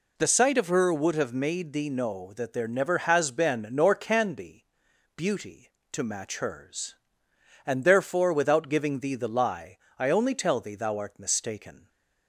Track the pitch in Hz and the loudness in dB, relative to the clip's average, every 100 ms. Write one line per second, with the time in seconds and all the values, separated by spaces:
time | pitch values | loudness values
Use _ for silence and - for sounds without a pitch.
0 | _ _ 160 - 262 254 170 180 180 156 | _ _ 0 4 4 4 2 2 4 2
1 | 147 156 127 127 143 175 160 147 147 127 | 2 2 -2 -2 -2 -4 -4 -4 -4 -2
2 | 120 95 92 104 117 123 113 120 151 175 | -4 -6 -12 -8 -6 -4 -4 -2 0 0
3 | - 170 151 120 160 120 107 131 180 196 | 4 2 2 0 0 0 -4 4 4 4
4 | - 220 214 120 85 82 _ _ _ _ | 0 0 0 -6 -14 -18 _ _ _ _
5 | _ - 175 196 95 80 _ _ _ - | _ -6 -4 -4 -8 -18 _ _ _ -6
6 | 120 101 95 - 117 76 71 - - - | -6 -6 -8 -6 -6 -6 -14 -12 -12 -14
7 | _ _ _ _ _ - - 131 131 190 | _ _ _ _ _ -12 -4 2 6 6
8 | - 180 180 147 135 156 151 151 147 139 | 4 0 2 2 4 2 2 -2 0 -4
9 | 139 131 117 117 120 87 85 - _ - | -4 -4 -2 0 0 -2 -12 -20 _ -4
10 | 131 185 254 262 180 127 104 104 110 104 | 0 2 0 -2 -2 -2 -4 -6 -4 -4
11 | 101 - 104 - 120 107 - 76 90 _ | -6 -8 -4 -2 -4 -10 -12 -20 _ _
12 | _ _ | _ _